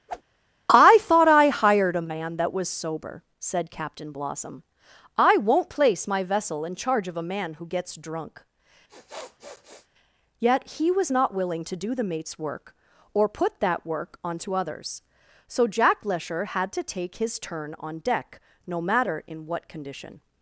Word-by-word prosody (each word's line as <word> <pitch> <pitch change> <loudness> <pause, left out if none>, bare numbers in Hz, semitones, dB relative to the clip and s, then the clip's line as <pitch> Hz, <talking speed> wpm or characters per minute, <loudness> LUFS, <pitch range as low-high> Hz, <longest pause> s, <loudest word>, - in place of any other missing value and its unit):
"I 445 - +12
thought 330 -6 +6
I 300 -2 +9
hired 205 -8 +3
a - - -1
man 165 0 -7
that 170 0 -1
was 185 -2 -3
sober," 160 0 -7 0.2
said 175 -2 -4
Captain 150 -1 -10
Blossom. 140 0 -8 0.5
"I 400 - +7
won't 310 - +2
place 275 - +2
my 195 -1 -1
vessel 190 -5 -3
in 180 +2 -8
charge 230 -3 -1
of 175 - -11
a 170 +1 -6
man 190 -4 -5
who 170 +2 -14
gets 180 +1 -6
drunk." 160 0 -11 2.0
Yet 245 +3 +2
he 320 +2 -1
was 365 -6 +1
not 255 -6 +1
willing 175 -3 -3
to 185 - -7
do 205 +8 -5
the 255 - -3
mate's 160 -6 -6
work, 150 -2 -9 0.4
or 210 0 +3
put 365 - -3
that 175 -5 -1
work 160 +1 -7
onto 175 +3 -6
others, 185 -5 -6 0.4
so 240 -2 +1
Jack 235 - +3
Lesher 175 -1 -4
had 190 -1 -3
to 355 - -4
take 180 - -8
his 225 0 -3
turn 160 -5 -9
on 155 +1 -10
deck, 240 +6 -4 0.2
no 175 -2 -6
matter 205 -3 0
in 160 -1 -13
what 170 +1 -7
condition. 140 -4 -14
180 Hz, 165 wpm, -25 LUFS, 165-230 Hz, 2.0 s, I